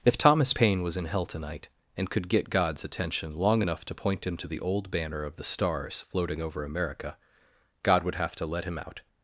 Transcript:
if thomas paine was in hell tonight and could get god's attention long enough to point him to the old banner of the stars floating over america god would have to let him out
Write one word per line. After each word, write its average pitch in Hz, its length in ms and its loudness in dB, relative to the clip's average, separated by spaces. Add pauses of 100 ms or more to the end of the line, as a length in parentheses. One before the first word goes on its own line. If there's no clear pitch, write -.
if - 140 6
thomas 151 360 6
paine 101 300 4
was 85 140 -2
in 90 100 -2
hell 87 200 0
tonight 78 420 -8 (300)
and 92 120 -2
could 92 200 -2
get 104 200 2
god's 82 360 0
attention 80 520 -4
long 107 240 4
enough 87 260 0
to - 80 -8
point - 340 -2
him 90 100 -2
to 90 120 -10
the 78 100 -4
old 95 320 -2
banner 78 320 -2
of 76 140 -8
the 80 80 -10
stars 76 640 -2
floating 85 320 -2
over 78 240 -4
america 76 520 -4 (680)
god 90 200 6
would 87 120 -2
have 85 200 -2
to 87 100 -4
let 82 200 -4
him 85 120 -4
out - 240 -10 (220)